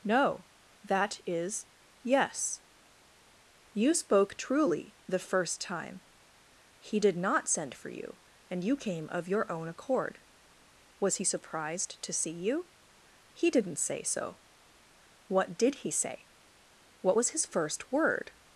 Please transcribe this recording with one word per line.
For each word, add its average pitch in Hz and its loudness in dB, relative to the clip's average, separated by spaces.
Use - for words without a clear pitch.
"No, 233 2
that 202 0
is, 175 -4
yes." - 0
"You 240 4
spoke 202 4
truly - 0
the 185 -2
first 180 -2
time. 180 -8
He - -2
did 196 6
not 196 0
send 147 0
for - -12
you - -12
and 180 -4
you 254 4
came 170 -6
of 175 -4
your 202 0
own 165 -4
accord. 196 -2
Was 190 2
he 208 -4
surprised 160 -4
to - -8
see 160 -2
you?" 214 -2
"He 339 2
didn't 190 2
say - -2
so." - -4
"What 190 0
did 262 2
he 165 -2
say? - -4
What 185 4
was 226 2
his 311 -2
first - -4
word?" 269 2